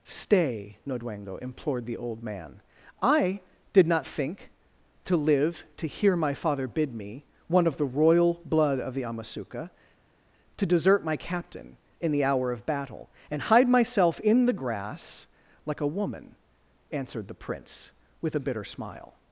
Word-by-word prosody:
"Stay, 120 - 0
Nodwengo," 110 -7 -7
implored 125 0 -5
the 120 0 -5
old 115 -1 -7
man. 95 - -10 0.4
"I 210 -7 +3 0.3
did 190 -3 +9
not 165 -1 +1
think 155 +6 -6 0.5
to 180 - +2
live 155 +1 +2
to 160 - -5
hear 200 +4 +3
my 150 -5 0
father 140 -5 -1
bid 150 -3 -2
me, 110 +6 -11 0.2
one 175 0 +5
of 160 - 0
the 150 - +2
royal 165 +5 +4
blood 150 -4 +2
of 130 0 -5
the 135 - -2
Amasuka, 115 -2 -8 0.9
to - - +1
desert 180 +3 +5
my 155 -1 0
captain 175 +3 -8 0.2
in 165 -3 0
the 145 -1 +2
hour 130 -2 +2
of 120 -1 -8
battle 140 -7 -5 0.2
and 150 - -3
hide 240 +3 +7
myself 235 -9 +4
in 230 +3 +5
the 250 - +3
grass 115 - -6 0.4
like 150 0 -4
a 145 - +1
woman," 200 +8 -5 0.6
answered 130 -7 -5
the - - -12
prince - - -9 0.3
with 160 -2 -2
a - - +2
bitter 125 -6 -4
smile. - - -11
145 Hz, 160 wpm, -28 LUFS, 125-170 Hz, 0.9 s, did